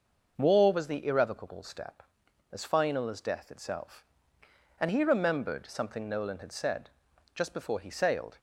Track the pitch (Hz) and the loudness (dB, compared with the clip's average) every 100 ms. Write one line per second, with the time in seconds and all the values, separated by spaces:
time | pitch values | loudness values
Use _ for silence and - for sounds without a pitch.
0 | _ _ _ - 143 202 202 175 151 143 | _ _ _ 0 4 8 6 4 -2 -4
1 | 147 135 113 107 95 90 - - - _ | 0 2 2 0 -10 -14 -12 -12 -12 _
2 | - _ _ _ _ 104 - 160 151 139 | -20 _ _ _ _ -14 0 2 2 0
3 | 120 101 110 85 - - - 92 - - | -2 -4 -4 -4 -8 -12 -8 -8 -8 -18
4 | _ _ _ _ _ _ _ _ 165 233 | _ _ _ _ _ _ _ _ 0 2
5 | 302 233 175 156 98 71 - - 110 113 | 4 4 4 2 -2 -6 -8 -6 -6 -6
6 | 107 104 104 92 101 - 143 62 - _ | -4 -4 -4 -6 -10 -4 -4 -4 -10 _
7 | _ _ _ - 175 156 - 107 98 - | _ _ _ -6 -6 -6 -4 -6 -6 0
8 | 180 104 55 - | 0 0 -6 -14